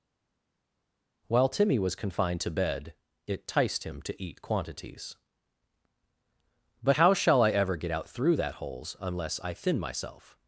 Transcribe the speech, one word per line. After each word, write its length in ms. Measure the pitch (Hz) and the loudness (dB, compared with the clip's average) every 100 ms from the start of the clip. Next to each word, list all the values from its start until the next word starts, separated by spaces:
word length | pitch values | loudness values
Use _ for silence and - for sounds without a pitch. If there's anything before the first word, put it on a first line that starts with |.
| _ _ _ _ _ _ _ _ _ _ _ _ _ | _ _ _ _ _ _ _ _ _ _ _ _ _
While 200 | 117 131 | 2 2
Timmy 300 | - 208 123 | 2 2 4
was 160 | 92 - | 2 0
confined 440 | 104 - 90 87 | -4 0 0 0
to 80 | 90 | -2
bed, 440 | 80 87 69 76 - _ _ - | 0 0 -2 -8 -18 _ _ -8
it 220 | 98 - | -6 -2
'ticed 360 | 151 120 - | 0 0 -2
him 180 | - 80 | -8 -8
to 200 | - - | -8 -6
eat 180 | 90 - | -8 -10
quantities 760 | - 104 87 - - - - - _ _ _ _ _ _ _ _ _ _ _ _ _ _ _ _ | -2 -2 -2 -10 -14 -14 -16 -16 _ _ _ _ _ _ _ _ _ _ _ _ _ _ _ _
"But 140 | 127 | 0
how 180 | 139 175 | 6 6
shall 300 | 196 - 135 | 6 4 6
I 80 | 110 | 6
ever 260 | 101 95 | 4 2
get 160 | 90 85 | 0 -2
out 180 | 80 - | -2 -4
through 280 | - 143 139 | -2 2 2
that 180 | 73 | 0
holes 400 | - 71 64 78 - | -4 -8 -8 -12 -8
unless 380 | 92 90 80 - | -4 -4 -4 -6
I 120 | 90 | -8
thin 260 | 90 185 139 | -4 -2 -2
myself? 580 | 69 - - - - _ | -2 -6 -10 -14 -20 _